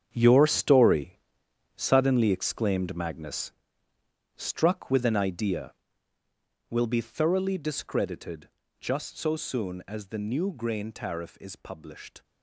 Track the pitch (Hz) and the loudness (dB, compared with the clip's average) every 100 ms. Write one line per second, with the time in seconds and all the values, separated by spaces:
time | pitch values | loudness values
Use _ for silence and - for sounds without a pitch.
0 | _ 117 117 127 151 - - 135 113 80 | _ 4 6 8 6 2 4 8 8 4
1 | 69 _ _ _ _ _ _ - - 135 | -2 _ _ _ _ _ _ -10 2 2
2 | 135 127 110 95 - - 110 95 90 85 | 4 2 2 0 -4 -2 0 0 -2 -4
3 | 85 78 76 - - _ _ _ _ _ | -6 -6 -10 -10 -12 _ _ _ _ _
4 | _ _ _ - - - 170 185 - 131 | _ _ _ -12 -12 0 2 0 0 0
5 | 117 107 98 87 104 82 67 _ _ _ | 2 2 0 -2 -2 -2 -6 _ _ _
6 | _ _ _ _ _ _ _ 117 120 117 | _ _ _ _ _ _ _ -2 0 -2
7 | 113 - 160 190 190 190 147 - - 120 | -4 -2 0 2 -2 -4 -4 -6 -4 -2
8 | 95 87 - 80 - _ _ _ - 143 | -2 -6 -8 -10 -12 _ _ _ -6 -6
9 | - - 156 156 - 123 95 90 - 107 | -6 -4 -4 -2 -4 -4 -4 -6 -8 -10
10 | 98 107 104 131 196 139 117 110 107 107 | -6 -6 -4 -2 -4 -4 -4 -4 -6 -8
11 | 101 85 85 - 95 - - 82 78 71 | -6 -6 -8 -12 -16 -14 -14 -14 -14 -16
12 | - - _ _ | -18 -20 _ _